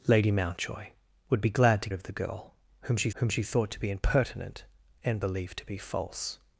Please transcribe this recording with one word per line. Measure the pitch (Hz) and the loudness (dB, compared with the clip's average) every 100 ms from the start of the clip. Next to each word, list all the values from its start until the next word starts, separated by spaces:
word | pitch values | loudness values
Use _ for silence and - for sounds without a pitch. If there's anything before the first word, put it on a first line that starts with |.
| - | 6
Lady | 113 107 | 6 6
Mountjoy | 101 87 85 - - - _ _ _ _ | 2 0 -4 -6 -8 -12 _ _ _ _
would | 113 | 0
be | 107 | 2
glad | 117 123 104 | 4 6 4
to | - | 0
of | 90 | -6
the | - | -8
girl, | - 92 - - _ _ _ | -6 -6 -6 -12 _ _ _
whom | - 117 | -2 0
she | 120 | 0
whom | - 117 | 0 0
she | 117 | 0
thought | 104 123 104 | 0 0 0
to | - | -4
be | 104 | -4
impertinent | 98 - 139 117 - 92 - - - _ _ | 2 4 4 2 -4 -10 -12 -18 -20 _ _
and | 123 107 | -2 0
believed | 98 92 90 - | -2 -2 -6 -10
to | - | -10
be | 98 | -10
false. | - 92 85 - - - _ | -4 -4 -4 -8 -10 -10 _